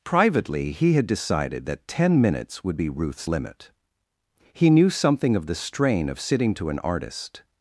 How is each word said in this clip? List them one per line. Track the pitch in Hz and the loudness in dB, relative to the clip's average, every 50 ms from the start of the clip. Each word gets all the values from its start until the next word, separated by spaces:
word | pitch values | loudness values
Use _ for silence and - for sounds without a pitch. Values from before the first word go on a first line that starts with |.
| _ | _
Privately | - 175 175 208 226 165 117 - - 76 73 71 73 | 0 2 4 4 4 2 0 -2 0 -4 -4 -4 -4
he | 78 - 160 170 160 | -2 0 2 4 4
had | 147 120 | 2 2
decided | 92 110 - - - 90 76 71 64 65 62 65 | 0 -2 -4 -2 -2 -2 -2 -2 -4 -6 -8 -8
that | 71 71 - _ | -8 -8 -8 _
ten | - - - 170 180 175 143 | -10 -2 0 2 4 4 4
minutes | 120 104 76 62 60 _ - - - | 4 4 2 -2 -6 _ -14 -8 -6
would | 92 82 | -6 -4
be | 76 85 76 | -2 -4 -4
Ruth's | 67 71 82 73 69 - - | -2 -4 -4 -4 -6 -8 -6
limit. | 85 82 78 64 - - _ - - _ _ _ _ _ _ _ _ _ _ _ _ _ _ _ _ _ | -4 -4 -4 -4 -8 -12 _ -20 -20 _ _ _ _ _ _ _ _ _ _ _ _ _ _ _ _ _
He | - 170 160 | 2 4 6
knew | 156 156 175 190 | 8 6 6 4
something | - - - 147 143 - - 131 110 | 2 2 2 2 2 2 2 0 0
of | 98 78 | 0 0
the | 76 87 | -4 -6
strain | - - - - - 139 135 117 85 78 69 | -6 -8 -10 -2 0 0 2 2 0 -2 -4
of | 67 - | -6 -8
sitting | - - 143 120 127 110 95 | -4 -4 -2 0 0 -2 -2
to | - 92 78 | -2 -4 -6
an | 76 71 | -4 -4
artist. | - 80 87 80 62 57 - - - - - - _ _ _ _ | -4 -4 -4 -4 -6 -8 -12 -14 -16 -16 -18 -20 _ _ _ _